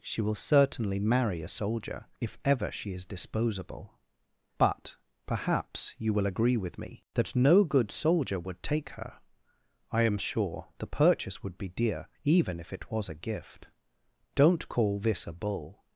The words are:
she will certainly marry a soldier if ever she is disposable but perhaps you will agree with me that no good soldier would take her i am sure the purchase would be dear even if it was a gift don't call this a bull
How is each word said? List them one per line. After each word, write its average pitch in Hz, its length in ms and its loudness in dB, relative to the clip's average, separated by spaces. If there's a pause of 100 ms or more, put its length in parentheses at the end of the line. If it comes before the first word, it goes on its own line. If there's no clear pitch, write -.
she - 200 -4
will 107 140 0
certainly 120 640 2
marry 110 420 0
a 82 60 -6
soldier - 600 -4 (120)
if - 240 -6
ever 123 280 2
she - 200 -6
is 90 140 -6
disposable 98 960 -4 (580)
but - 380 0 (300)
perhaps - 720 -2
you 110 160 0
will 101 120 2
agree 113 320 2
with 90 200 -4
me - 260 -12 (100)
that - 220 0
no 143 280 6
good 135 280 2
soldier 156 480 0
would 90 240 -8
take 151 280 -2
her - 260 -12 (760)
i 113 120 2
am 107 140 2
sure 85 520 -2 (100)
the - 80 -4
purchase - 560 0
would 95 140 -8
be 95 120 -6
dear 90 400 -2 (140)
even 139 360 2
if - 140 -10
it - 160 -12
was 110 200 -2
a 82 60 -8
gift - 520 -10 (680)
don't 165 340 4
call 104 300 0
this 104 280 0
a 82 60 -10
bull 90 500 -6 (120)